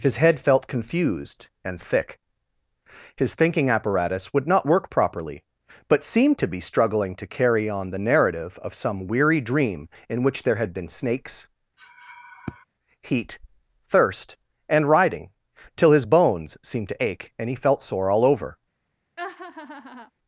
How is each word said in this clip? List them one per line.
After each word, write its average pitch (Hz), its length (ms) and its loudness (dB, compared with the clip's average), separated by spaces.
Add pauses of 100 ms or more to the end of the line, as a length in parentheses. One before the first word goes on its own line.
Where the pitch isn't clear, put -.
His 135 160 2
head 156 220 4
felt 131 260 2
confused 117 840 -4 (140)
and 92 160 -6
thick. - 400 -2 (960)
His 135 180 0
thinking 160 340 2
apparatus 95 640 -2
would 139 140 -2
not 185 180 2
work 175 240 2
properly, 85 540 -2 (440)
but 147 160 2
seemed 277 360 2
to 120 80 0
be 90 120 -6
struggling 104 580 0
to 101 100 -12
carry 113 420 0
on 98 220 -6
the 95 100 -6
narrative 101 640 0
of 98 100 -8
some 98 320 -6
weary 143 360 2
dream 110 480 -2 (200)
in 120 140 -2
which 131 180 0
there 120 140 2
had 104 180 -4
been 90 160 -8
snakes, - 600 -6 (1500)
heat, - 360 -4 (480)
thirst, - 520 0 (320)
and 151 180 2
riding, 151 440 2 (440)
till 156 160 6
his 143 140 6
bones 104 580 2
seemed 110 280 -6
to 107 120 -6
ache 101 340 -6
and 117 140 -6
he 131 60 -6
felt 135 260 2
sore 95 260 -2
all 107 160 4
over. 110 360 2 (1700)